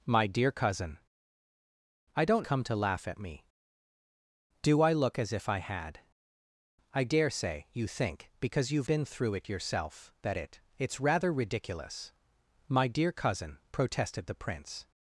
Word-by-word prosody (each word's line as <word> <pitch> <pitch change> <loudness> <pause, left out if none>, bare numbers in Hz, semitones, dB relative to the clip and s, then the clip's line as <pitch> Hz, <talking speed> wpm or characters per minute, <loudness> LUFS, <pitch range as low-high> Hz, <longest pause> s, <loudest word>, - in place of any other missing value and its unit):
"My 110 -3 +5
dear 120 +8 +3
cousin?" 90 - -1 1.2
"I 155 - +5
don't 220 +2 +4
come 140 -7 0
to 115 -1 -1
laugh 100 -3 0
at - - -6
me?" 90 -8 -12 1.2
"Do 150 +1 +7
I 160 0 +8
look 135 -6 +2
as 120 -4 -1
if 105 -3 -4
I 100 -3 +1
had?" 85 -5 -7 0.9
"I 135 -1 +3
dare 155 +4 +4
say 75 +1 -3
you 115 -3 -3
think - - -4
because 145 -1 0
you've 145 -3 +1
been 150 -2 +2
through 115 -7 -2
it 95 - -7
yourself - - -4
that - - -1
it - - -9 0.2
it's 130 0 -3
rather 170 +6 +4
ridiculous." 125 - -4 0.6
"My 130 -1 +5
dear 155 +9 +2
cousin," 80 - -2
protested - - -1
the - - -6
Prince. - - -8
125 Hz, 155 wpm, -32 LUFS, 100-150 Hz, 1.2 s, I